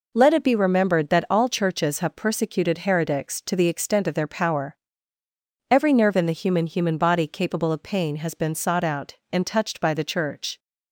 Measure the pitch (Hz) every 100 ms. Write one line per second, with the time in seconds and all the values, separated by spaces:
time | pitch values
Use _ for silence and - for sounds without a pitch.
0 | _ 226 269 320 262 226 190 185 190 170
1 | 147 175 - 202 247 - 190 - 151 -
2 | 165 - 214 220 208 - 170 165 196 180
3 | 160 143 - - - 185 175 165 - 208
4 | 175 151 151 - 170 151 139 _ _ _
5 | _ _ _ _ _ _ _ 262 302 254
6 | 214 190 170 160 190 180 165 180 170 156
7 | 170 175 156 - 180 170 165 156 - 196
8 | 160 151 160 - 156 160 - 175 165 143
9 | 139 _ _ 185 180 220 214 - 165 151
10 | 151 180 151 - - - _ _ _